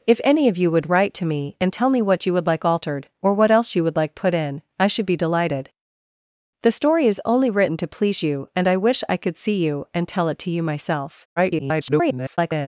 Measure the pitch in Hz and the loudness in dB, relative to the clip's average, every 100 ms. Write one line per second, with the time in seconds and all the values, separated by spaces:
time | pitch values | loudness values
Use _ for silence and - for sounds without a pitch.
0 | - 226 262 302 269 175 175 160 151 180 | 2 2 4 4 2 2 2 2 2 2
1 | 202 - 165 151 143 - 185 - 254 254 | 2 -2 -4 -4 -6 -2 -4 0 0 2
2 | 202 180 185 180 165 160 170 165 - 143 | 2 0 0 0 0 0 0 0 -2 -8
3 | 139 _ 190 202 214 220 233 180 165 156 | -10 _ -2 2 4 4 2 0 0 0
4 | 156 - 190 170 147 143 _ - 196 - | -2 -2 -2 0 -4 -8 _ -2 0 0
5 | 185 170 165 170 170 139 127 _ _ _ | -2 0 0 0 0 -4 -8 _ _ _
6 | _ _ _ _ _ _ 233 - 285 330 | _ _ _ _ _ _ 0 2 2 4
7 | 254 196 - 247 262 202 190 160 160 - | 2 0 0 0 2 2 0 0 -6 -2
8 | 208 196 156 139 135 180 185 185 220 262 | -2 0 -2 -2 -4 0 2 2 2 0
9 | - 185 185 165 - 202 156 143 - 175 | -2 -2 -4 -4 -2 0 0 -2 -4 -4
10 | 175 190 165 147 180 170 165 147 - 151 | -2 0 -2 -2 -4 -2 -2 -4 -4 -4
11 | 139 - _ - 185 160 135 156 - 151 | -6 -14 _ -2 0 0 -2 -2 0 2
12 | 330 127 131 - 170 156 139 | 2 -2 -6 -4 -2 -4 -4